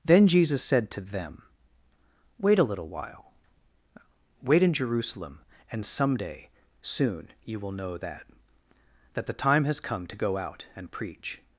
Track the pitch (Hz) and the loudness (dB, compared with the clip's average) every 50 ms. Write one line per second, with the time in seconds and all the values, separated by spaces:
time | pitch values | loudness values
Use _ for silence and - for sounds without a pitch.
0 | _ - 165 196 208 185 170 180 170 147 147 131 - - 143 123 110 - - 104 | _ 8 8 8 8 8 8 6 4 4 2 0 2 2 2 2 0 0 -8 -10
1 | 95 95 101 95 85 76 69 - - _ _ _ _ _ _ _ _ _ _ _ | -10 -8 -8 -8 -8 -8 -12 -18 -20 _ _ _ _ _ _ _ _ _ _ _
2 | _ _ _ _ _ _ _ - 190 202 208 196 147 107 101 92 82 78 87 78 | _ _ _ _ _ _ _ -2 2 4 6 6 4 2 0 -6 -8 -8 -8 -10
3 | - - - - - - _ _ _ _ _ _ _ _ _ _ _ _ _ - | -10 -10 -14 -20 -20 -20 _ _ _ _ _ _ _ _ _ _ _ _ _ -20
4 | _ _ _ _ _ _ _ _ - 123 151 175 185 180 151 143 131 117 120 117 | _ _ _ _ _ _ _ _ 0 2 4 6 6 4 2 0 -2 -2 -2 -2
5 | 113 - - 101 87 73 69 - _ _ - _ _ _ - 113 104 - - - | -2 -4 -8 -10 -12 -12 -14 -20 _ _ -20 _ _ _ -8 -6 -4 -2 0 0
6 | 139 139 135 113 98 82 73 - - _ _ _ _ _ _ _ - - - - | 0 0 0 -2 -4 -8 -10 -14 -18 _ _ _ _ _ _ _ -6 -4 0 0
7 | 143 120 92 80 80 - - _ _ - 110 104 101 98 98 98 95 92 87 85 | 0 0 0 -4 -12 -18 -20 _ _ -10 -8 -8 -6 -6 -6 -6 -6 -6 -6 -6
8 | 95 87 76 - - - _ _ _ _ _ _ _ _ _ _ _ _ _ _ | -8 -10 -10 -12 -18 -20 _ _ _ _ _ _ _ _ _ _ _ _ _ _
9 | _ _ _ 117 110 - 113 - - 139 139 156 147 143 151 - - - 120 95 | _ _ _ -8 -6 -6 -8 -2 2 2 4 4 2 0 -2 -4 -4 -6 -6 -6
10 | 90 - - 101 110 101 95 95 92 78 - - - - - - 90 - - - | -8 -12 -6 -4 -2 -2 -2 -4 -6 -8 -12 -14 -20 -18 -16 -16 -16 -14 -10 -10
11 | 110 92 78 _ - - - - _ _ _ | -10 -10 -10 _ -14 -14 -14 -14 _ _ _